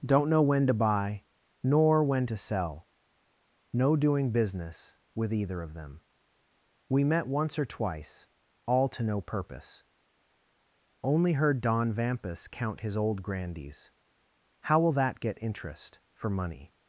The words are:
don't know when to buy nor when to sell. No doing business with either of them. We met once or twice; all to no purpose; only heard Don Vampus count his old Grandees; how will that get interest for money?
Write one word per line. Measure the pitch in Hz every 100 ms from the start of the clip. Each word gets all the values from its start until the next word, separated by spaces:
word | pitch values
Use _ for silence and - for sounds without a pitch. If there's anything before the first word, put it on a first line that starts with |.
don't | 131 139 147
know | 156
when | 143 139 135
to |
buy | 110 110 104 101 101 _ _ _ _
nor | 127 147 156 156
when | 147 135 123
to | 110
sell. | - 101 85 76 _ _ _ _ _ _ _ _ _
No | 120 135 156
doing | 147 143 135
business | 113 107 95 85 - - - _
with | - 110
either | 110 95 90
of | 82
them. | 80 76 76 _ _ _ _ _ _ _ _ _
We | 135
met | 143 165 127
once | 139 156 -
or | 139
twice; | - 104 80 73 - - _ _ _ -
all | 127 135
to | -
no | 113 104
purpose; | - 104 87 64 - - _ _ _ _ _ _ _ _ _ _ _ _
only | 131 156 175
heard | 143 151 135
Don | 117 113 117
Vampus | 107 117 127 90 85 -
count | - 113 -
his | 110 104
old | 107 98
Grandees; | 92 95 90 80 71 - - _ _ _ _ _ _ _
how | - 156
will | 165
that | 139 131 -
get | 117 -
interest | 113 104 85 73 - - _
for | _ 110
money? | 98 87 71 71 _